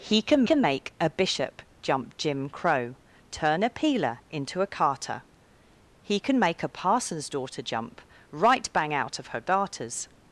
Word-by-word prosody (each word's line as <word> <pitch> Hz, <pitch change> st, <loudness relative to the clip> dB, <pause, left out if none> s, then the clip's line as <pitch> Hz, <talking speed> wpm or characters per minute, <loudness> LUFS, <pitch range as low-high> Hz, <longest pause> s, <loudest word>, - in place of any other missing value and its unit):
He 215 Hz, -1 st, +3 dB
can 295 Hz, 0 st, +5 dB
can 305 Hz, +3 st, +5 dB
make 135 Hz, -, +1 dB
a 165 Hz, -2 st, +3 dB
Bishop 185 Hz, +3 st, 0 dB, 0.2 s
jump -, -, -2 dB
Jim 140 Hz, -2 st, -2 dB
Crow, 125 Hz, -2 st, 0 dB, 0.3 s
Turn 155 Hz, +3 st, +1 dB
a 230 Hz, -, +3 dB
peeler 235 Hz, -, 0 dB
into 150 Hz, +5 st, -3 dB
a -, -, +2 dB
carter, -, -, -1 dB, 0.8 s
He 205 Hz, -1 st, 0 dB
can 265 Hz, +5 st, +2 dB
make 170 Hz, -7 st, +2 dB
a -, -, 0 dB
parson's 180 Hz, -, 0 dB
daughter 130 Hz, -3 st, -6 dB
jump 115 Hz, +1 st, -6 dB, 0.3 s
Right 230 Hz, -, +4 dB
bang 150 Hz, -1 st, +1 dB
out 145 Hz, -, -2 dB
of -, -, -14 dB
her 120 Hz, -, -6 dB
garters. 185 Hz, -, -1 dB
170 Hz, 165 wpm, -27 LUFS, 140-225 Hz, 0.8 s, can